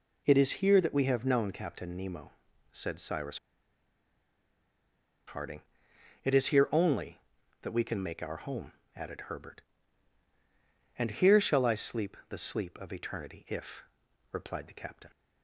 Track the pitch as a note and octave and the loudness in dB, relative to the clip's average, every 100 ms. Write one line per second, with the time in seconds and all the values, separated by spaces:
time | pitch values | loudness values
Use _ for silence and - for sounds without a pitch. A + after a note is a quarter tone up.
0 | _ _ - C#3 C3+ - G3 G3 F3+ C#3+ | _ _ 4 6 6 2 4 4 4 0
1 | C3 B2 C3 B2+ G#2 - F#2 - F2 F2+ | 0 0 0 0 0 -6 -10 -8 -8 -6
2 | F#2+ F2 D2+ _ _ _ _ - F#2+ D#2+ | -6 -8 -12 _ _ _ _ -6 -6 -4
3 | - E2 D2 - _ _ _ _ _ _ | -4 -4 -6 -10 _ _ _ _ _ _
4 | _ _ _ _ _ _ _ _ _ _ | _ _ _ _ _ _ _ _ _ _
5 | _ _ - - D2 D2+ _ _ _ _ | _ _ -12 -8 -6 -8 _ _ _ _
6 | - _ C3+ C3+ - C#3 C#3 D#3 F3+ A2 | -20 _ 2 4 6 4 6 4 4 2
7 | D2+ - _ _ _ _ G#2+ A2+ A#2 G#2 | -2 -12 _ _ _ _ -2 -2 0 -2
8 | F2+ E2 D#2 D#2 - B2+ D2+ _ _ - | -2 -4 -6 -6 -6 -8 -8 _ _ -12
9 | D#2+ D2+ - D2 C#2+ - _ _ _ _ | -10 -10 -10 -10 -10 -20 _ _ _ _
10 | _ _ _ _ _ _ _ _ _ - | _ _ _ _ _ _ _ _ _ -4
11 | A2+ G#2 F#3 G#3 - C#3 B2 G#2+ - A#2 | -4 4 6 6 4 2 2 2 0 0
12 | G2+ - _ G2 - A#2 F2+ - F#2 F#2 | -4 -8 _ -2 -2 -2 -6 -8 -10 -8
13 | - F2+ D2 - - F#2+ - - - _ | -8 -8 -10 -14 -6 -6 -6 -16 -20 _
14 | _ _ _ F2+ - D#2+ D2 - - - | _ _ _ -10 -6 -8 -8 -14 -14 -14
15 | - _ _ _ | -20 _ _ _